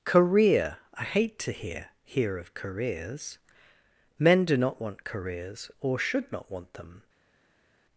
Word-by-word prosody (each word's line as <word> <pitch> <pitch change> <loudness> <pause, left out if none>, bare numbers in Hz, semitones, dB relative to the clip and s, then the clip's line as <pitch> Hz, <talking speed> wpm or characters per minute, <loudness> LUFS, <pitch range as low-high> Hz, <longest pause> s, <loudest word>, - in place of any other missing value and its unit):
"Career! 185 +4 +6 0.2
I - - -5
hate 215 +2 0
to - - -3
hear - - -10
hear 115 -9 -1
of 90 -1 -12
careers. 100 +6 -6 0.8
Men 175 +5 +7
do 150 -5 +3
not 125 -1 0
want 105 -3 -8
careers, 95 +3 -8
or 130 -2 -1
should 265 +1 -1
not - - -9
want 90 -1 -11
them. 85 +3 -17
125 Hz, 135 wpm, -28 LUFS, -, 0.8 s, Men